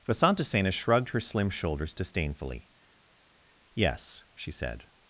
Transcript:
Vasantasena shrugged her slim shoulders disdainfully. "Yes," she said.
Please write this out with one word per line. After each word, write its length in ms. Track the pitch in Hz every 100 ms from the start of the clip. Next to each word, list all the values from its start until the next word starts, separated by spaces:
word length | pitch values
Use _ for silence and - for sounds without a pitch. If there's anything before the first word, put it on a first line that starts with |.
| -
Vasantasena 640 | 113 165 196 151 107 95
shrugged 380 | - - 120 127
her 100 | 120
slim 300 | - 110 101
shoulders 440 | - 87 73 78
disdainfully. 720 | - 92 92 73 69 69 62 - _ _ _ _ _ _ _ _ _ _
"Yes," 520 | - 90 62 - - -
she 160 | - -
said. 340 | - 65 57 - _